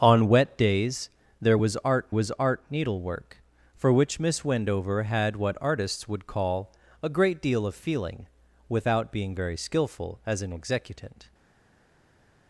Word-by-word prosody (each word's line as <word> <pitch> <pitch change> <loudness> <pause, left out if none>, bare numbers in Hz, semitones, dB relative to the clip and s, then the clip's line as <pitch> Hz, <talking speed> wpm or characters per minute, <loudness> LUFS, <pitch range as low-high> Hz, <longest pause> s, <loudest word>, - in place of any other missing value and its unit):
On 115 -2 +9
wet 125 +5 +6
days 110 +2 +1 0.3
there 110 -1 +5
was 110 -1 +2
art 130 -1 +2
was 110 -1 +1
art 130 -1 +1
needlework, 100 - -4 0.4
for 130 - +4
which 140 +5 +4
Miss 160 -2 0
Wendover 105 -5 0
had 105 -1 0
what 100 -1 -2
artists 115 -10 -1
would 105 -3 -7
call 95 -1 -3 0.3
a 155 - -1
great 180 +1 +2
deal 120 -7 0
of 100 - -5
feeling, 160 -6 -5 0.4
without 115 -1 +1
being 100 -3 -5
very 90 -3 -4
skilful 155 - -3
as 105 -3 -2
an 95 -3 -7
executant. 80 -2 -7
110 Hz, 145 wpm, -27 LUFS, 100-130 Hz, 0.4 s, On